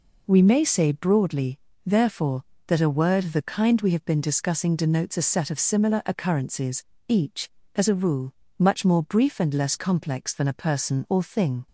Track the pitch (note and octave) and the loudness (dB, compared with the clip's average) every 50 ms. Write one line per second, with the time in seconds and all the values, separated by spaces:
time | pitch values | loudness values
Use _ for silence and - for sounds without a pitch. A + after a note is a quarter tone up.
0 | _ - _ _ _ - F#3+ F#3+ F#3 G3 A#3 C#4+ D#4+ - - - E3 D3 C#3+ - | _ -20 _ _ _ 4 6 6 8 8 6 4 2 0 0 0 0 0 0 0
1 | - F3+ G3+ A3 G3+ D#3+ - C#3 C3+ B2+ C3+ _ - - - _ _ F3+ G3+ G#3+ | 0 2 2 2 2 0 -2 -4 -4 -4 -6 _ -18 -20 -20 _ _ 0 2 2
2 | A#3+ A3 - - D#3+ C#3+ C3 C3 - - - - _ - F3 D#3 D#3+ D3+ C#3 D3 | 2 0 0 -2 -2 -2 -2 -4 -8 -12 -20 -20 _ 0 0 2 2 2 2 2
3 | D#3+ F3 F#3+ G3 F#3 E3+ D3+ D#3 - - - G#3 A3 A#3 A#3+ A3 G#3+ F#3+ E3+ D#3+ | 2 2 2 0 -2 -2 -4 -4 -4 -4 -4 0 2 2 2 2 2 0 0 0
4 | _ - D#3+ D3+ C#3+ D#3 C#3+ - - F3+ E3+ - - E3+ E3 D#3 E3 D#3 D#3+ D#3+ | _ -2 -2 0 0 -2 -4 -4 -4 -4 -4 -2 -2 -2 0 0 0 0 0 0
5 | E3 - - F3 D#3 - - F#3 D3+ - D#3 - - - G#3+ G#3 G#3 A3 G#3+ G#3+ | -2 -2 -4 -4 -4 -2 -2 -2 -2 -4 -6 -4 -4 -2 0 0 2 2 0 -2
6 | - - F#3 - - F3+ E3+ C#3 C3 - - - C3+ B2+ B2+ - - _ - - | -2 -4 -6 -4 -2 -2 0 0 -2 -4 -6 -6 -6 -6 -6 -8 -12 _ -20 -20
7 | _ - A#3+ G3+ D3+ C#3 _ - - - _ - - - _ - F#3+ A3 G3+ F#3 | _ 0 0 0 0 -2 _ -12 -12 -12 _ -20 -20 -6 _ -2 0 0 0 0
8 | F#3+ F3+ D3 C3 C3 C3 _ _ - - _ - F3+ F#3+ - - - F#3+ F3 E3+ | 0 0 0 -2 -4 -8 _ _ -20 -20 _ 2 2 2 2 2 2 2 2 2
9 | D#3+ _ - G#3+ C4 C#4+ - - F#3 D3 C#3 C#3+ C#3+ C#3 - - - F#3 F#3 D#3 | 0 _ 0 0 0 0 0 -2 -4 -2 0 -2 -2 -2 -4 -6 -2 -2 -2 -2
10 | - D3+ C3 B2+ _ - - - D3 C#3 C3+ - - E3 D3 C#3 - - C3+ C3+ | -2 -4 -8 -6 _ -10 -4 -2 -2 -2 -2 -2 -2 -2 -2 -2 -2 -2 -4 -4
11 | C3 _ E3+ F#3 F3 - - - F#3+ C#3+ B2+ B2 B2+ _ | -2 _ -2 -2 -2 -2 -2 -2 -2 0 -2 -6 -8 _